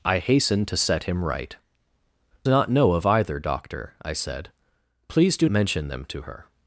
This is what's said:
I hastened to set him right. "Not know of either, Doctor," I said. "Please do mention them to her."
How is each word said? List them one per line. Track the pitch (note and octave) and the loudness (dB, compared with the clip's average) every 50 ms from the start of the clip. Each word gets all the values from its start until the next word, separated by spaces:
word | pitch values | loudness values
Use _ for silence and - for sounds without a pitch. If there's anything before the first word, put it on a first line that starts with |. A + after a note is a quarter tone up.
| _ | _
I | F#2 F#2 F#2 | 0 -2 0
hastened | - - C3 C#3+ - - G#2 G2+ G#2 - | 2 2 2 2 4 2 0 0 0 -2
to | F#2 | -2
set | - - - E2+ - - | -2 0 0 0 -2 -2
him | - F2+ F2+ F2 | -4 -4 -2 -2
right. | D#2 B1+ C2 B1+ - - _ _ _ _ _ _ _ _ _ _ _ _ _ _ _ _ _ _ | -4 -4 -6 -8 -12 -14 _ _ _ _ _ _ _ _ _ _ _ _ _ _ _ _ _ _
"Not | C3+ C3 C#3 - - | 2 2 2 2 2
know | B2 C#3 C#3 F#2+ E2+ | 2 4 4 4 4
of | E2+ D#2+ | 2 2
either, | G2 G#2+ A2+ G#2+ - D2 D2 | 2 2 2 0 -2 -4 -6
Doctor," | - D#2 C2+ C2 - - - D2 A1 - _ _ | -4 -4 -4 -4 -8 -12 -12 -12 -12 -14 _ _
I | - D2+ D#2 | -10 -8 -6
said. | - - D2 C2 C2+ - - _ _ _ _ _ _ _ _ _ _ _ | -6 -6 -6 -8 -10 -10 -14 _ _ _ _ _ _ _ _ _ _ _
"Please | - - D#3+ E3+ F#3+ - | -2 2 4 4 4 4
do | - E3 D#3 | 2 2 2
mention | G2+ G#2 G#2 F#2+ - E2 D2+ | 4 2 2 2 -2 -4 -4
them | C#2+ C#2 C2 C2+ | -6 -8 -10 -10
to | - - E2 - | -10 -12 -12 -10
her." | - A1+ - - _ _ _ _ | -12 -14 -16 -18 _ _ _ _